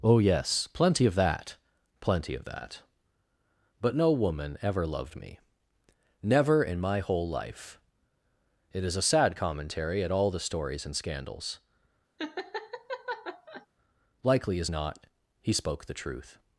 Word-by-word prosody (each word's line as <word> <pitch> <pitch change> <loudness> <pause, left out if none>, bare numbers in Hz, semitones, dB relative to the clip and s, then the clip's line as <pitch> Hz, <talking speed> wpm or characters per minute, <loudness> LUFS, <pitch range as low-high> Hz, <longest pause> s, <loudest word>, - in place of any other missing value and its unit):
Oh, 115 +1 +9
yes, 100 -5 +4
plenty 165 -6 +4
of 115 - +5
that! 95 -4 +1 0.4
plenty - - 0
of - - -8
that! - - -11 1.0
But 120 +2 +1
no 165 +1 +6
woman 80 - 0
ever 95 -4 0
loved 80 - -6
me: - - -15 0.8
never 145 +7 +6
in 90 -6 -4
my 100 +2 0
whole 85 -3 -1
life.' 80 - -8 0.9
It 95 - -4
is 90 -1 -1
a 95 - -1
sad 155 -2 +6
commentary 80 0 -3
at 85 - -2
all 100 +2 +3
the 90 -3 -5
stories 75 -2 -4
and 70 -1 -7
scandals. 70 -1 -5 2.6
Likely 125 -8 +3
as 85 0 -2
not, 75 -3 -5 0.4
he - - +1
spoke - - -1
the - - -9
truth. - - -10
95 Hz, 135 wpm, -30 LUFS, 80-115 Hz, 2.6 s, Oh